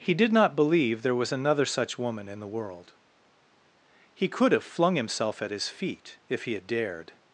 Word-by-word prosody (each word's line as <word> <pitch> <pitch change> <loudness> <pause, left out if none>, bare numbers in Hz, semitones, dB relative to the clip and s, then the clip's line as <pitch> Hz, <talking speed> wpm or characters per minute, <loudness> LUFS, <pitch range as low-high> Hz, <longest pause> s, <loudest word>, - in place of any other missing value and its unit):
He 180 -3 +2
did 225 +3 +4
not 215 -3 +6
believe 150 -8 +3
there 130 - +2
was 120 -1 -1
another 145 +1 +2
such 125 -2 -2
woman 115 -4 -5
in 100 +1 -12
the 105 - -11
world. 100 -5 -10 1.2
He 190 - -1
could 255 +7 +3
have - - +4
flung 175 +1 +1
himself 110 -5 -2
at 105 -1 -5
his 105 -1 -3
feet, - - -8
if - - -4
he - - -3
had 95 - -8
dared. 105 -7 -4
120 Hz, 195 wpm, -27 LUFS, 105-165 Hz, 1.2 s, not